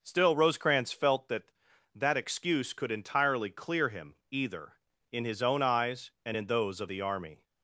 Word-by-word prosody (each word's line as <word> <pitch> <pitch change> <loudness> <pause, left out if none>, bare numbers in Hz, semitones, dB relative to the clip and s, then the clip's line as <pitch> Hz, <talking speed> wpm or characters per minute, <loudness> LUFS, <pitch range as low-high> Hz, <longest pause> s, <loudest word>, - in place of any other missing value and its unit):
Still, 175 -2 +4
Rosecrans 155 -4 +4
felt 135 -2 +2
that - - -5 0.4
that - - +2
excuse 160 -8 -1
could - - -5
entirely 120 +1 +1
clear 165 - -1
him 80 -9 -13 0.2
either 135 -2 -4 0.4
in 120 0 -4
his 115 0 -4
own 135 +3 +3
eyes 125 0 +1
and 110 -1 -3
in 110 -2 -3
those 100 -5 0
of - - -6
the 95 0 -7
army. 95 -6 -5
120 Hz, 165 wpm, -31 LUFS, 105-140 Hz, 0.4 s, Still